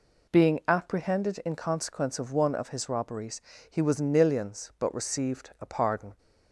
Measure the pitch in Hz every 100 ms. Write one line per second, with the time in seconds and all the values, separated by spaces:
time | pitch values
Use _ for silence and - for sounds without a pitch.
0 | _ _ _ 170 160 156 - 175 - 185
1 | 196 190 202 196 170 156 - 160 - -
2 | 135 - 123 139 147 143 120 131 - 120
3 | 117 113 113 - - - - - 151 147
4 | 143 147 160 131 101 107 - _ 117 120
5 | - - 131 127 - - - - 113 107
6 | 101 - _ _ _